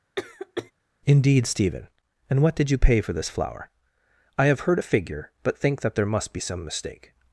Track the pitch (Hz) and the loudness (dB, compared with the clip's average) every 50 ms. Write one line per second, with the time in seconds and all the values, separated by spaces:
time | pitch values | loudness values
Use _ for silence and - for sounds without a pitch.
0 | _ _ _ - - - - _ 370 _ _ - - - _ _ _ _ _ _ | _ _ _ -10 -10 -10 -18 _ -20 _ _ -12 -12 -12 _ _ _ _ _ _
1 | _ 143 143 143 127 139 139 131 120 - - - 104 90 67 62 - _ _ _ | _ 4 4 4 6 4 4 4 2 0 -2 0 -2 -2 -2 -6 -14 _ _ _
2 | _ _ _ _ _ _ 131 135 147 165 160 - 151 139 143 127 - - 120 110 | _ _ _ _ _ _ 0 2 2 2 2 0 0 0 2 4 6 6 6 4
3 | 95 - 85 85 - - - - 76 60 57 50 - _ _ _ _ _ _ _ | 2 -2 -6 -6 -6 -6 -6 -6 -6 -6 -8 -14 -18 _ _ _ _ _ _ _
4 | _ _ _ _ _ _ _ - 139 143 143 - - 180 180 - - - - 113 | _ _ _ _ _ _ _ 0 2 2 2 2 0 0 0 0 0 0 0 0
5 | 85 - 76 73 - - _ _ _ - - _ - 143 139 - - 113 - - | 0 -2 -10 -10 -12 -14 _ _ _ -4 -4 _ -2 -2 -2 -2 -4 -2 0 0
6 | 104 101 110 104 - - - 90 - - 90 90 82 76 - - - 73 - _ | 0 0 -2 -4 -4 -6 -10 -10 -8 -8 -10 -10 -10 -10 -10 -10 -10 -12 -14 _
7 | - _ _ _ _ _ | -20 _ _ _ _ _